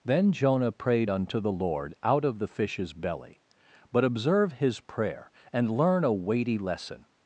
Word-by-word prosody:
Then 180 - +4
Jonah 130 -6 +2
prayed 115 -4 +1
unto 95 +3 -1
the 105 0 -1
Lord 85 -5 -3
out 140 +3 +3
of 130 -7 0
the 105 - -3
fish's 100 -5 -4
belly. - - -8 0.5
But 120 +1 +4
observe 160 - +2
his 130 -3 0
prayer, - - -5 0.2
and 120 -2 +1
learn 175 +10 +3
a - - +3
weighty 110 +4 0
lesson. 90 -4 -7
120 Hz, 165 wpm, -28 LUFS, 100-135 Hz, 0.5 s, Then